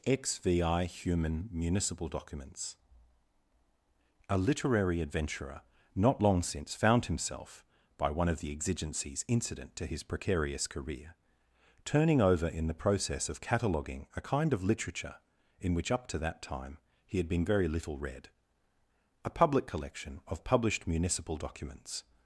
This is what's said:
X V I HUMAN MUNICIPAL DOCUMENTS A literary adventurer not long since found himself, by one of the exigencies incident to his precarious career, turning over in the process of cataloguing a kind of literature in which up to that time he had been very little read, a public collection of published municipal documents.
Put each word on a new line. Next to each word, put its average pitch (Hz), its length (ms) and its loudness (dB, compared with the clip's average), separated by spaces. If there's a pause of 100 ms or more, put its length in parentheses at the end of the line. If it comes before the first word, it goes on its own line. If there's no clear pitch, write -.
X - 360 0
V 87 240 2
I 85 220 2
HUMAN 85 640 -2
MUNICIPAL 85 580 -2
DOCUMENTS - 680 -10 (1500)
A 98 80 4
literary 101 640 4
adventurer 73 640 -4 (320)
not 110 260 4
long 101 220 6
since - 320 -6
found 117 320 4
himself, - 580 -6 (340)
by 71 120 0
one 82 180 2
of 80 120 0
the 76 120 -6
exigencies 76 760 -4
incident 117 480 -2
to 90 100 -6
his 80 160 -6
precarious 78 640 -2
career, 73 500 -10 (680)
turning 151 340 4
over 92 280 6
in 80 180 -2
the 80 80 0
process - 560 0
of - 120 -8
cataloguing 71 760 -2
a - 60 -6
kind 147 320 0
of 95 100 -2
literature 95 540 -2 (420)
in 90 160 2
which 85 160 0
up 123 160 -2
to - 100 -6
that 80 240 -4
time 67 380 -10 (260)
he - 140 -2
had 82 100 -2
been 85 160 2
very 101 220 4
little 78 320 -2
read, 65 300 -10 (960)
a - 60 -4
public 143 380 4
collection 71 580 -8
of - 180 -8
published 113 440 2
municipal 82 500 0
documents. - 680 -10 (200)